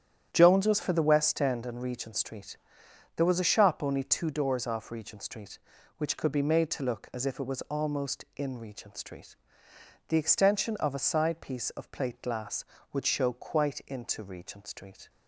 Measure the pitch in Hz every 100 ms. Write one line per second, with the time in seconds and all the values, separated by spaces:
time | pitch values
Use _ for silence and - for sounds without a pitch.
0 | _ _ _ - 170 190 202 202 - 165
1 | 151 151 - - 139 120 120 120 127 120
2 | 120 104 - 110 - - _ - - -
3 | - - 170 175 175 - 196 - 143 139
4 | 131 - 160 147 135 127 120 113 - 117
5 | 107 104 - 110 101 - _ - - _
6 | 147 - 151 143 143 165 160 - 127 110
7 | - 120 135 - 127 135 - 151 151 147
8 | 139 - - - 139 123 110 101 101 -
9 | - 76 - - _ _ - - - -
10 | _ 160 - - 196 208 - 214 147 139
11 | - 156 160 160 - 127 - - - -
12 | 127 - 127 113 107 - - - _ 139
13 | - - 127 120 - 156 147 - - 131
14 | 117 - 98 92 90 104 - - 98 95
15 | - _